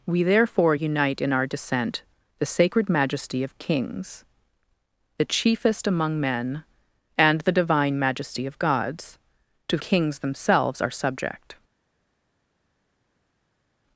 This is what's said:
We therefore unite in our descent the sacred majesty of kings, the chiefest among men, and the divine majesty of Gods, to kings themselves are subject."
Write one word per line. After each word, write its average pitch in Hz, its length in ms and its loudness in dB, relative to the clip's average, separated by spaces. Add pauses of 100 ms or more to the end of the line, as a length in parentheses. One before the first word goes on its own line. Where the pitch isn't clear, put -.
We 175 180 0
therefore 185 520 4
unite 147 460 0
in 139 140 0
our 131 120 2
descent - 580 -4 (340)
the 143 80 -2
sacred 180 420 2
majesty 135 560 0
of - 140 -10
kings, - 680 -4 (920)
the - 80 2
chiefest - 600 0
among 160 340 0
men, 131 440 -2 (540)
and 156 240 4
the 185 100 2
divine 151 480 2
majesty 131 460 -4
of 135 120 -10
Gods, 139 600 -2 (500)
to 160 100 -2
kings 156 400 0
themselves 135 640 0
are - 80 -2
subject." - 680 -8 (2250)